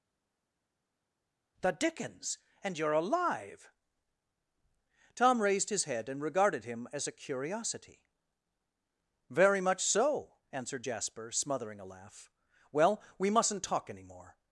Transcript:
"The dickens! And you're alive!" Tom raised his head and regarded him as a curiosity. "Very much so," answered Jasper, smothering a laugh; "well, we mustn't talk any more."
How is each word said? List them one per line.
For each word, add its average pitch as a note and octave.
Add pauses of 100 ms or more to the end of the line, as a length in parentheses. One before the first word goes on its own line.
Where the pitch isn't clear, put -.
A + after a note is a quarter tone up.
(1600)
"The F#3
dickens! B3 (240)
And F#3
you're D3+
alive!" F3 (1400)
Tom B3
raised G3
his G3
head A#2+
and C#3
regarded D3+
him A#2
as C#3+
a D3
curiosity. D3+ (1300)
"Very F#3+
much F#3
so," A#3+ (160)
answered C3
Jasper, A2+
smothering A#2
a G2
laugh; F#2+ (400)
"well, F3 (160)
we F#3+
mustn't G#3+
talk -
any F#2+
more." F2+ (160)